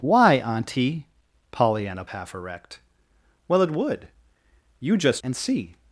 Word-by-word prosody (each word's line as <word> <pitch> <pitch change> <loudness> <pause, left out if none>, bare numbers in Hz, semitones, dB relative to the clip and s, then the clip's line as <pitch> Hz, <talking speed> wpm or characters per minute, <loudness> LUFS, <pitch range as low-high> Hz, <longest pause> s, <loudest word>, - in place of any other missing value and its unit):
"Why, 225 - +7
auntie!" 125 +5 -2 0.5
Pollyanna 100 -5 0
half 90 -2 -11
erect. 90 -6 -13 0.7
"Well, 180 +2 +4
it 175 -4 +2
would. 250 - -3 0.7
You 225 - +1
just 200 - +2
and 130 0 -4
see." 120 - -3
125 Hz, 120 wpm, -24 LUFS, -, 0.7 s, Why